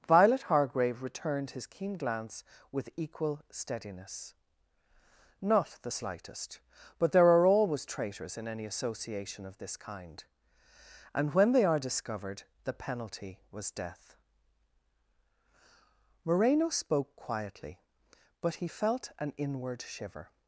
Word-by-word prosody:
Violet 200 +11 +9
Hargrave 130 -5 +2
returned 140 +1 -4
his 130 - -8
keen 200 0 -7
glance 115 - -4 0.3
with 135 -1 -4
equal 155 -2 -4
steadiness. 100 -7 -8 1.1
"Not - - +3
the - - -6
slightest. - - -7 0.4
But 165 - +3
there 180 -2 +10
are 170 +1 +9
always 190 -8 +5
traitors 100 +2 -6
in 115 0 -7
any 110 -1 -6
association 105 -3 -5
of 95 +1 -14
this - - -7
kind." 90 -6 -13 0.9
"And 145 +3 0
when 200 +6 +7
they 255 -4 +7
are 160 -4 +4
discovered, 105 -6 -4 0.2
the - - -3
penalty 100 -6 -8
was 105 -1 -5
death." - - -10 2.1
Moreno 245 - +4
spoke 145 - 0
quietly, 110 -4 -7 0.6
but 170 -1 0
he 175 - -5
felt 220 +8 -1
an 150 -1 -4
inward 130 -4 -5
shiver. - - -11
135 Hz, 120 wpm, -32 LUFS, 110-170 Hz, 2.1 s, there